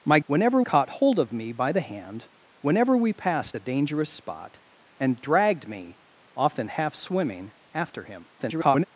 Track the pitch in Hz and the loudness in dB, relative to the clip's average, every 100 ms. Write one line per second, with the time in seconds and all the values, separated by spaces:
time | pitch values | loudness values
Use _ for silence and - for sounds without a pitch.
0 | - 151 147 147 233 262 240 151 131 - | 4 4 4 2 4 2 4 2 2 2
1 | 277 214 120 117 113 120 131 175 117 104 | 2 2 0 -4 -6 -4 -2 -2 -4 -12
2 | 90 110 - _ _ _ 143 185 247 254 | -12 -14 -14 _ _ _ 2 4 4 4
3 | 226 208 190 156 117 113 127 131 143 151 | 2 0 -2 -2 -4 -8 -4 0 0 -2
4 | 151 - - 80 92 - _ _ _ _ | -4 -6 -12 -12 -14 -20 _ _ _ _
5 | 135 120 139 170 208 175 107 104 87 - | -2 -2 2 2 4 0 -6 -12 -14 -20
6 | _ _ _ - 143 - 107 - 151 - | _ _ _ -2 0 0 -6 -4 -4 -6
7 | - 185 151 90 98 _ _ 156 170 - | -4 -2 -2 -6 -14 _ _ -6 -6 -8
8 | 92 95 82 _ 139 160 151 139 180 | -14 -18 -18 _ -6 2 4 4 2